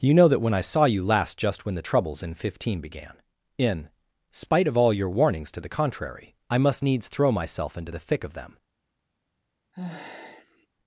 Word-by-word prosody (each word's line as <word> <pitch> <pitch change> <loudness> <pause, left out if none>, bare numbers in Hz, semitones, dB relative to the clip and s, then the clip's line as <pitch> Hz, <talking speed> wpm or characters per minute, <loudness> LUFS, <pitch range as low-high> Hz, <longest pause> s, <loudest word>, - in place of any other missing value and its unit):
You 140 +4 +5
know 175 0 +10
that 140 - +2
when 115 -3 +1
I 95 - 0
saw 155 - +5
you 105 -9 +1
last 105 +1 +1
just 100 -3 -2
when 100 -3 -5
the 85 - -7
troubles - - -1
in 85 - -8
fifteen 105 +1 -5
began 75 - -15 0.4
in 95 - -1 0.4
spite 185 - +2
of 145 -6 -1
all 120 -2 +5
your 100 -2 -2
warnings 90 - +1
to - - -10
the - - -11
contrary, - - -5
I 120 - +1
must 140 +1 +2
needs 130 -5 0
throw 140 -2 +2
myself 85 -7 -3
into 85 -1 -10
the 85 -1 -10
thick - - -3
of - - -11
them. - - -15
110 Hz, 190 wpm, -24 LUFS, 90-135 Hz, 0.4 s, know